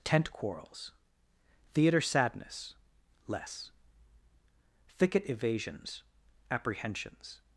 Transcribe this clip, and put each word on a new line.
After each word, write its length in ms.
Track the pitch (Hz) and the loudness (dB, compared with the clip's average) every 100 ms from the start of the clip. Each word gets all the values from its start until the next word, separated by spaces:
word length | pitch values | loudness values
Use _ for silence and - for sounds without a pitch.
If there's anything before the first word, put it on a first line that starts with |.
Tent 280 | - 156 156 | 4 2 2
Quarrels. 640 | - 107 87 - - - _ _ _ _ _ _ _ _ | -4 -6 -6 -12 -16 -16 _ _ _ _ _ _ _ _
Theater 280 | 151 160 165 | 4 6 6
Sadness, 720 | - 143 120 - - - - - _ _ _ _ - | 4 4 2 0 -14 -14 -14 -18 _ _ _ _ -6
less. 460 | 98 - - - _ - - - - _ _ _ _ _ _ _ | -6 -6 -12 -14 _ -20 -20 -20 -20 _ _ _ _ _ _ _
Thicket 400 | - 185 196 196 | 0 2 2 0
Evasions, 760 | 113 120 110 - - - - _ _ _ _ _ | -2 0 0 -4 -10 -14 -16 _ _ _ _ _
apprehensions. 920 | 123 - 101 110 101 101 - - - _ | -4 -2 -4 -6 -6 -10 -14 -20 -20 _